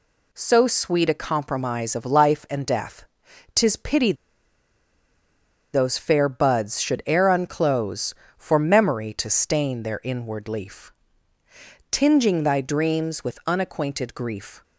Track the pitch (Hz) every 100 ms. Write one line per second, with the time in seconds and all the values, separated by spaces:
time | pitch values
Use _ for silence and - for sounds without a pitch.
0 | _ _ _ - - 233 247 - - 175
1 | 165 151 - 156 143 135 127 120 117 120
2 | 123 147 151 151 - 143 135 113 - -
3 | - _ _ - _ - 226 - - 285
4 | 240 160 _ _ _ _ _ _ _ _
5 | _ _ _ _ _ _ _ 139 127 -
6 | - 151 143 131 139 120 107 - - 127
7 | - 160 190 180 180 - 156 131 104 98
8 | - - - _ - 151 151 208 196 113
9 | 110 - 113 - - 151 143 123 110 107
10 | 127 123 113 107 107 110 95 - - _
11 | _ _ _ _ _ - - - _ -
12 | 294 302 233 170 151 139 135 147 160 160
13 | 160 156 123 - - 180 185 - 143 139
14 | 120 - 120 101 - - _